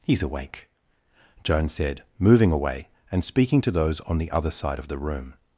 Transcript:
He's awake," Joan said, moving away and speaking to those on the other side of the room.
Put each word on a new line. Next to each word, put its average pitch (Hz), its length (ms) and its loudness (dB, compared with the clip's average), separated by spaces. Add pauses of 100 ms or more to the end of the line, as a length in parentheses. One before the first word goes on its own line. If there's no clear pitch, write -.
He's 135 220 0
awake," 69 440 -10 (760)
Joan 78 240 0
said, 71 340 -4 (160)
moving 107 340 6
away 69 360 -4 (220)
and 95 140 -2
speaking 131 380 2
to 113 80 0
those 80 300 0
on 82 180 -2
the 80 120 -4
other 78 200 -2
side 71 280 -4
of 71 100 -14
the 71 100 -8
room. 69 360 -8 (220)